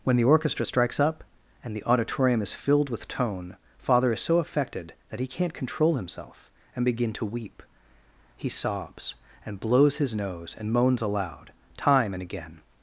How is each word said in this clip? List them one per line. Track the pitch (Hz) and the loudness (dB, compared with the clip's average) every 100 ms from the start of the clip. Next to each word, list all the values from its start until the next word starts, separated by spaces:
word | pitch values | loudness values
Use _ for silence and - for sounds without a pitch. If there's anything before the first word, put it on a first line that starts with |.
When | - | 2
the | 123 | 4
orchestra | 120 156 151 - | 6 4 2 -2
strikes | 117 - 120 - | 0 2 0 2
up | 147 160 - _ _ _ | 0 0 -16 _ _ _
and | 120 | -10
the | 104 | -6
auditorium | - 123 110 - 127 120 | 0 0 0 0 2 2
is | 101 | 0
filled | - - 147 139 | -4 2 2 2
with | 117 - | -4 -8
tone, | - 120 95 87 - _ _ | -4 -2 -2 -10 -14 _ _
father | - 123 123 | 2 4 4
is | 110 | 0
so | - 170 | 0 0
affected | 160 151 135 95 82 - _ | 0 -4 -4 -8 -12 -18 _
that | 107 | -8
he | 127 | -6
can't | - 175 | -2 -4
control | - 127 - 160 143 | -2 -8 2 2 2
himself, | 90 - 80 - - _ _ - | -4 -8 -12 -18 -20 _ _ -2
and | |
begin | 123 117 117 | 0 2 -2
to | 107 | -2
weep. | 104 120 113 - - _ _ _ _ _ _ _ | -4 -4 -10 -16 -20 _ _ _ _ _ _ _
He | 131 | -2
sobs | - 120 101 85 - - - _ - | 0 0 -2 -6 -10 -12 -12 _ -14
and | - 101 | -10 -6
blows | 110 127 147 - | 2 6 6 4
his | 135 | -2
nose | 110 101 85 85 - | -2 -4 -6 -10 -8
and | 107 | 0
moans | 120 127 123 | 2 4 2
aloud, | 110 101 90 78 - _ _ - | 0 -2 -4 -8 -18 _ _ -2
time | 147 139 107 | 2 4 2
and | 95 | -4
again. | 90 90 80 85 _ _ | -6 -8 -10 -16 _ _